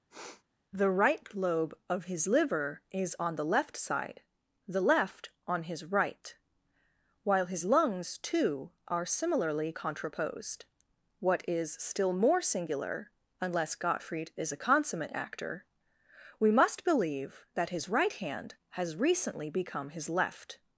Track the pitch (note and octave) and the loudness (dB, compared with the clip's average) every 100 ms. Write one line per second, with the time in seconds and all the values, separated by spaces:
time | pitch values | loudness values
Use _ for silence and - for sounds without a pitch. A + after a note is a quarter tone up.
0 | _ - - - _ _ _ F#3+ G3 F#3 | _ -16 -16 -18 _ _ _ 0 2 6
1 | A3 D#4+ - G#3 F#3 E3 D#3+ - _ F3+ | 4 4 -4 -2 0 2 -2 -6 _ -4
2 | E3+ F3 F#3 C4 D#4+ D#3+ C#3+ D3+ _ F#3+ | -2 -2 2 4 4 0 -2 -6 _ -4
3 | F#3 - E3+ D#3 D3+ A3+ D#4 - - C#3+ | -4 -2 -2 -2 0 0 0 -6 -2 -2
4 | - - _ _ _ _ - F#3 F#3+ D#4 | -4 -12 _ _ _ _ -4 0 4 2
5 | G3 - - _ - F3 E3 E3 D#3 G3 | 0 -6 -20 _ -4 -4 -4 -10 -2 0
6 | D#3+ - - - _ _ _ _ _ _ | 0 -4 -20 -20 _ _ _ _ _ _
7 | _ _ G#3 F#3+ F3 F#3 F3 C#4+ D4+ F#3 | _ _ 2 2 2 -2 2 4 4 -2
8 | E3+ - - E4+ A#3 C#3 D#3+ _ - F3 | -6 -8 -2 0 2 0 -8 _ -6 -4
9 | F3 - E4 D4+ E3 D3+ D#3+ D#3+ D#3+ D3 | 0 0 2 0 0 0 -4 -4 -6 -4
10 | - - D#3+ - - - - _ _ _ | -6 -4 -4 -4 -8 -8 -10 _ _ _
11 | _ _ F3+ F3+ - E3+ D#3+ - - - | _ _ 0 0 0 -2 -2 -2 -4 0
12 | F#3+ F#3 A#3 F4+ F4 G3 E3 C#3+ F#2 - | 2 4 4 4 2 0 -2 -2 -2 -6
13 | - _ _ _ F#3 E3+ D#3 - F3 D3+ | -8 _ _ _ -2 0 -2 -2 -2 -2
14 | - E3 D#3+ - D#3+ D3 - C#4+ D4 F3 | -2 -6 -6 -6 -6 -4 2 4 4 -2
15 | D3 - - - - E3 _ _ _ _ | -4 -6 -8 -8 -8 -8 _ _ _ _
16 | _ - - - A3 A3 F#4 - - D4 | _ -20 -20 2 6 6 6 4 2 4
17 | E3 C#3 C3+ - - - E3+ F3 D#3+ A#3 | 2 -2 -8 -12 -8 -4 -2 -2 0 2
18 | G4 - E3 A2 - - _ - F3 D#3 | 2 -2 -6 -6 -10 -16 _ -6 -4 0
19 | D4 F4 - - D3+ E3+ F3+ D3 D#3 E3 | 2 4 0 -4 -4 -4 -2 -6 -6 -8
20 | D3+ E3+ B2+ - - - _ | -2 0 0 -4 -18 -20 _